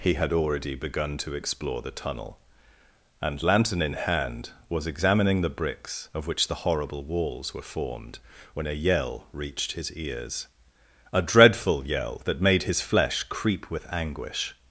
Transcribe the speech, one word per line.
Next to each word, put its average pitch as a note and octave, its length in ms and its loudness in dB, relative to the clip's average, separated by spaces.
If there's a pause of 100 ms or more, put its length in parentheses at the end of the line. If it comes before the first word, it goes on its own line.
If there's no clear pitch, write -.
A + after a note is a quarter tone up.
He F2 140 2
had D2+ 180 0
already D2 400 0
begun D2 460 -4
to C#2+ 160 -6
explore C2+ 480 -6
the C2 80 -8
tunnel - 480 -10 (800)
and, D2 220 -2
lantern F#2 400 4
in D2 100 0
hand, C#2 560 -2 (180)
was D#2+ 200 -4
examining F#2+ 540 4
the E2 80 0
bricks - 680 -6
of D#2 100 -4
which D#2+ 220 -2
the - 80 -4 (100)
horrible D2 380 0
walls C#2+ 500 -4
were C2 80 -8
formed, A#1+ 560 -8 (380)
when D2+ 100 -4
a D2+ 80 -4
yell D2+ 580 0
reached C#2+ 420 -6
his E2 180 -6
ears, B1+ 560 -8 (680)
a F#2 80 4
dreadful F2+ 640 8
yell C2 400 -4
that D#2+ 160 0
made F#2+ 220 6
his - 180 0
flesh - 480 2
creep - 400 -2
with D#2+ 240 -6
anguish. D#2 640 -6 (140)